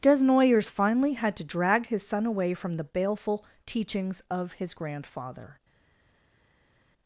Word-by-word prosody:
Desnoyers 265 -5 +6
finally 240 +8 +2
had 225 -5 -1
to 180 - -8
drag 180 +9 +2
his 215 -4 -3
son 210 +1 -2
away 190 -6 -1
from 175 -2 -6
the 160 - -4
baleful 205 +6 -3 0.2
teachings 200 -4 -4
of 180 -1 -4
his 180 0 -6
grandfather. 145 -5 -10
200 Hz, 130 wpm, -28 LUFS, 180-230 Hz, 0.2 s, Desnoyers